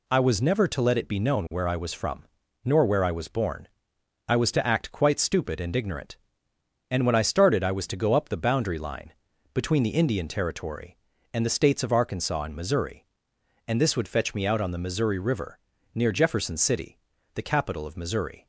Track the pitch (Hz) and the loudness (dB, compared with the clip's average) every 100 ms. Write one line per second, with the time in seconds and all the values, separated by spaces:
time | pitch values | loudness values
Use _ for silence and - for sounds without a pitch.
0 | _ 131 131 98 135 202 190 - 120 123 | _ 4 4 2 2 2 2 2 2 2
1 | 95 101 117 135 82 87 87 85 85 - | 0 -2 0 0 -2 -2 -2 -2 -4 -4
2 | 85 69 - _ _ _ 123 151 113 101 | -6 -6 -12 _ _ _ 2 2 4 4
3 | 90 85 85 110 101 - - _ _ _ | 2 -2 -6 -2 -2 -4 -14 _ _ _
4 | _ _ - 120 117 - 120 113 - - | _ _ 0 2 2 0 0 -2 -2 2
5 | 147 147 - 190 123 80 87 127 104 80 | 2 2 0 0 -2 -4 -2 -2 -4 -6
6 | - - _ _ _ _ _ _ _ 127 | -10 -20 _ _ _ _ _ _ _ 0
7 | 123 113 107 - 196 104 92 95 - 92 | 4 4 2 4 6 4 0 -2 -4 -2
8 | 107 131 - 90 117 131 98 80 76 67 | 2 2 0 -2 0 0 -2 -4 -6 -10
9 | - _ _ _ _ - - 156 110 147 | -14 _ _ _ _ -6 0 2 2 2
10 | 160 101 82 - 87 - 80 76 85 _ | 2 0 -2 -2 -4 -4 -10 -10 -14 _
11 | _ _ _ 117 117 - 143 135 113 117 | _ _ _ -2 -2 4 2 2 0 0
12 | 120 90 - 80 76 76 90 135 71 - | 0 -4 -4 -4 -6 -8 -2 -2 -2 -8
13 | _ _ _ _ _ _ - 113 127 - | _ _ _ _ _ _ -4 0 2 0
14 | 104 117 - 104 98 110 95 87 92 92 | 0 0 0 -2 -2 0 -2 -2 -4 0
15 | 110 95 101 131 67 - _ _ _ 113 | 0 0 -2 -4 -6 -12 _ _ _ 0
16 | 117 98 160 110 - 80 - 120 - _ | 0 4 2 2 -4 -2 -2 -2 -6 _
17 | _ _ _ - - 151 - 80 76 85 | _ _ _ -12 -2 -2 -2 -6 -8 -8
18 | 85 107 80 - | -4 -4 -4 -8